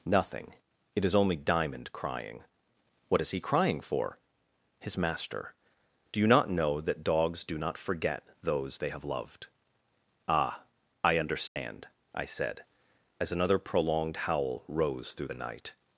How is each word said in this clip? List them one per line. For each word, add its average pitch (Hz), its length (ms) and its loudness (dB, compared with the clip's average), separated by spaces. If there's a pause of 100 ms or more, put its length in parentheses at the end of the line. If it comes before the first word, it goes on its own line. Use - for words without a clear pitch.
"Nothing, 90 500 2 (400)
it 95 100 2
is 90 80 4
only 98 220 6
Diamond 71 560 0
crying." 58 520 -8 (640)
"What 85 120 4
is 78 80 -2
he 95 100 -2
crying 143 420 2
for?" 55 360 -2 (640)
"His - 180 -6
master. 80 560 -2 (580)
Do 104 80 -2
you 104 60 6
not 120 240 6
know 78 320 2
that 80 220 -2
dogs 82 400 2
do 82 120 -6
not 78 220 -4
forget 82 500 -4 (140)
those 69 380 -2
they 73 100 -2
have 69 160 -10
loved?" 64 440 -8 (760)
"Ah, 73 360 2 (400)
I 82 160 4
understand," 71 680 -6 (280)
I 69 100 -4
said, - 400 -6 (540)
as 87 120 -2
another 90 280 2
prolonged 80 580 0
howl 69 500 -2
rose 73 460 -2
through 69 160 -8
the 64 80 -8
night. 60 400 -8 (240)